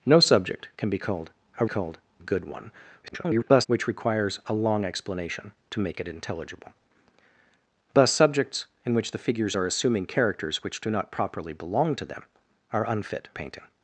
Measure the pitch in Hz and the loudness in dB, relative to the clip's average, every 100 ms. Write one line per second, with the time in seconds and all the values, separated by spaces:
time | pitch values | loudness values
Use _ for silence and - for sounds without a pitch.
0 | - 160 - 113 90 - - - 110 95 | 8 6 8 4 4 -10 -14 -4 -2 -2
1 | - 90 85 _ _ - 113 107 85 82 | -2 -4 -6 _ _ -2 0 0 -4 -10
2 | _ _ 87 95 82 69 - - - - | _ _ -2 -2 -2 -14 -16 -20 -20 -20
3 | - - 175 113 - 135 - 117 - 107 | -16 -8 0 0 6 6 6 0 0 -2
4 | 117 110 101 - - 107 110 107 95 - | 0 0 0 -4 -4 0 2 0 -2 -6
5 | - 90 85 - 107 _ _ - 95 - | -6 -6 -6 -8 -12 _ _ -4 -4 -4
6 | 85 82 - 82 73 - - _ _ _ | -10 -8 -8 -8 -8 -14 -20 _ _ _
7 | _ _ _ _ _ _ _ _ _ 135 | _ _ _ _ _ _ _ _ _ 6
8 | 123 - 156 143 131 - - _ - 117 | 6 6 4 4 -2 -6 -10 _ 0 0
9 | 107 110 - 117 104 98 90 - 131 110 | 0 -4 -2 0 0 0 -2 0 2 0
10 | 90 - 113 - 78 76 - - 113 107 | 0 0 0 0 -4 -4 -8 -6 -4 -2
11 | - - 98 95 82 78 82 107 160 135 | -4 -4 -4 -4 -10 -10 -4 0 0 -2
12 | 69 - - _ _ _ _ 107 110 110 | -6 -12 -16 _ _ _ _ -2 0 -2
13 | 98 - - - 69 - - _ | -4 -8 -8 -12 -12 -14 -20 _